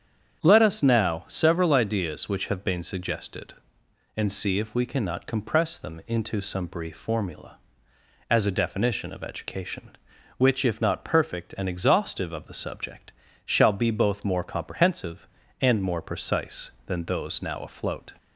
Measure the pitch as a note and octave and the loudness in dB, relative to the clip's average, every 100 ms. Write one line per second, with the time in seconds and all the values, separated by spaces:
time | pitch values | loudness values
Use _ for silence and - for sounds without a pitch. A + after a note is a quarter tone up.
0 | _ _ _ _ D#3 G#3+ A3 - C3+ A#2+ | _ _ _ _ 6 8 6 4 6 6
1 | F#2 E2 - - D#3+ E3+ F3+ C#3 G#2+ G2+ | 4 0 -4 2 4 4 4 4 4 0
2 | E2+ D2 - F#2+ - F#2 - F2 E2 F#2 | -2 -4 -2 -4 -2 -2 0 -2 -4 -6
3 | F2+ D#2 - - - - _ _ _ _ | -6 -8 -8 -12 -14 -20 _ _ _ _
4 | _ - G#2 - G2+ F#2+ A2 B2 B2 C#3+ | _ -2 0 2 2 0 0 -2 -2 -2
5 | F#2+ E2+ - A2+ G#2 D#3 E3 - E2 E2 | -2 -4 -4 -6 0 0 0 -6 -10 -10
6 | - A#2 G#2+ G#2 - G2 F2 F2 E2 - | -4 -2 -2 -4 -4 -4 -4 -6 -8 -8
7 | - A2+ G2 - - - _ _ _ _ | -4 -2 -2 -8 -18 -20 _ _ _ _
8 | _ _ _ A#2 G2+ F#2+ F2 G2 A#2+ G#2+ | _ _ _ 2 2 0 -2 0 0 -2
9 | E2+ E2 - - - F#2+ F2+ - - - | -8 -8 -10 -10 -10 -8 -8 -12 -14 -20
10 | _ - _ _ C3 C3 A#2+ G#2 G#2+ F#2 | _ -20 _ _ 2 4 0 2 0 0
11 | - D#3+ D3 F2 - - F#2+ F2+ A#2 F#3 | 0 0 0 -6 -8 -4 -4 0 2 2
12 | G3+ - F2 D#2+ - - - - - - | 0 -6 -4 -6 -8 -6 -6 -8 -12 -12
13 | - _ _ _ - - A#2+ G2 A#2 A2 | -20 _ _ _ -6 4 4 4 0 2
14 | G#2 G2 G2 F2+ - F2 - - F3+ - | 0 0 -2 -2 -2 -6 -6 2 2 2
15 | F2 E2 - _ _ _ C3 A2 F#2+ E2+ | -8 -10 -18 _ _ _ 2 2 0 -2
16 | - F2 - F2+ - - - _ - F2 | -4 -4 0 -2 -2 -10 -10 _ -6 -4
17 | E2+ F2 D#2 - E2+ D2+ D#2+ - G2+ D#2+ | -2 -4 -2 -6 -6 -6 -10 -6 -4 -4
18 | - - _ | -10 -20 _